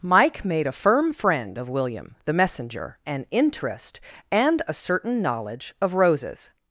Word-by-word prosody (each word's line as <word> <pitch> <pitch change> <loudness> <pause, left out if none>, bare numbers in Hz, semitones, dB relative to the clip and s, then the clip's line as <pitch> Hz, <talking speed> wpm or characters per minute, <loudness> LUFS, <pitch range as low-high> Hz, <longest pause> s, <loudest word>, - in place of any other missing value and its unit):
Mike 185 - +5
made 160 -6 -1
a 135 - -1
firm 275 - +3
friend 140 - 0
of 125 0 -8
William, 125 -4 -5
the 150 - 0
messenger, 140 -10 -1
an 140 -4 -6
interest 305 - -1 0.3
and 300 +10 +4
a - - -3
certain 225 +6 0
knowledge 115 - -5
of 190 -2 +1
roses. 175 -7 +1
180 Hz, 150 wpm, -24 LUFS, -, 0.3 s, Mike